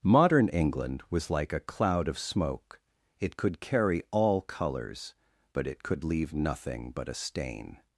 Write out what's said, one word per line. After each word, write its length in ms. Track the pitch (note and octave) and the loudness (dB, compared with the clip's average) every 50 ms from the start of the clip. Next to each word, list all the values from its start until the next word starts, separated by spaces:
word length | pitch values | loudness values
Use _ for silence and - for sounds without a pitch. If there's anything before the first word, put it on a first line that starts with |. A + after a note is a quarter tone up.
| - | 6
"Modern 440 | F#2 A2+ C#3+ E3 F3+ E3+ C#3+ A2+ | 8 8 8 8 8 6 6 6
England 560 | F#2+ - E2+ D#2+ D2 - C2+ B1+ B1 C2+ C#2 - _ | 4 4 4 2 2 2 0 -4 -4 -6 -8 -6 _
was 180 | F2 E2+ - - | -2 -2 0 0
like 240 | E2 D2+ D2+ - D#2+ | -2 -2 0 -2 -4
a 60 | D2+ | -6
cloud 480 | _ - - - A#2 F#2+ F2+ F2 D#2+ | _ -8 -2 0 0 2 2 2 0
of 100 | - D2 | 0 -4
smoke; 640 | - - - - G#2 E2 C#2+ C2 - _ _ - _ _ _ _ _ _ _ _ _ | -4 -8 -4 -2 0 0 0 -2 -6 _ _ -20 _ _ _ _ _ _ _ _ _
it 180 | G#2 F2+ - | -6 -6 -4
could 220 | - - G2+ E2+ - | -2 -2 -2 -2 -4
carry 420 | - - C#3 A#2+ A2 G2 F2 E2 - _ | -6 -2 0 2 2 2 2 0 -2 _
all 320 | - G#2+ A2 G#2+ G2 F#2+ | 0 2 4 4 2 2
colours, 720 | - - - - F2 D2 C2+ B1+ A1+ G1+ - - - - _ _ _ _ _ _ _ _ _ | -2 -6 -6 -4 -4 -2 -2 -4 -8 -8 -10 -12 -14 -16 _ _ _ _ _ _ _ _ _
but 140 | C#2 C2 | -4 -4
it 160 | C2+ C#2+ _ - | -4 -6 _ -4
could 220 | - F#2 D2 D2+ | -4 -4 -2 -2
leave 300 | D#2+ E2 D#2+ D#2+ D2 D2+ | -2 0 0 -2 -2 -2
nothing 580 | D2+ D2+ D#2 B1+ - - C#2+ B1 A#1 A#1 B1 | -2 -2 -2 -2 -4 -6 -8 -8 -8 -10 -8
but 180 | B1+ C#2 C2 - | -8 -8 -8 -8
a 40 | B1 | -8
stain. 680 | - - - _ F2 C#2 B1+ A1+ G#1+ G#1 G1+ - - _ _ _ | -10 -10 -8 _ -6 -8 -6 -8 -12 -14 -14 -16 -18 _ _ _